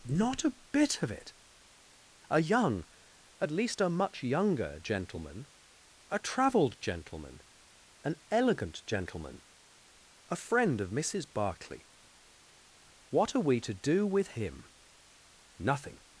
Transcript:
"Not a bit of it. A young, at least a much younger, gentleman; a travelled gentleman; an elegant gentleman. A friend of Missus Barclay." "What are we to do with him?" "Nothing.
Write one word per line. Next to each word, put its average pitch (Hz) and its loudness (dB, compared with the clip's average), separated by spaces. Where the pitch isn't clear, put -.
"Not 208 2
a 294 4
bit 285 4
of 123 -2
it. - -10
A 156 4
young, 160 2
at 160 0
least 214 -2
a 185 2
much 175 -2
younger, 123 0
gentleman; 87 -6
a - -2
travelled 233 2
gentleman; 80 -8
an 151 -2
elegant 208 0
gentleman. 85 -6
A 175 -2
friend 190 2
of 92 -4
Missus 151 -4
Barclay." - -4
"What 175 2
are 240 2
we 127 4
to 110 -6
do 180 2
with 196 0
him?" 85 -8
"Nothing. 135 -2